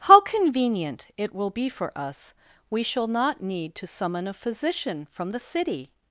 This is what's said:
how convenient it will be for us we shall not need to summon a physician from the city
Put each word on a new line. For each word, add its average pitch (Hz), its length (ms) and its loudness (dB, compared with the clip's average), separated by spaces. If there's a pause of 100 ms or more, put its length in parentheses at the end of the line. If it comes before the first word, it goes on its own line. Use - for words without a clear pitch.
how 392 140 12
convenient 247 960 0
it 208 160 -4
will 196 200 -4
be 247 180 -4
for - 260 -6
us 143 380 -10 (380)
we 220 100 0
shall 226 260 -2
not 240 360 -2
need 175 320 -6
to - 100 -10
summon 175 420 -4
a 196 60 -8
physician 226 800 -4
from 180 180 -8
the 214 80 -8
city 240 540 -6 (180)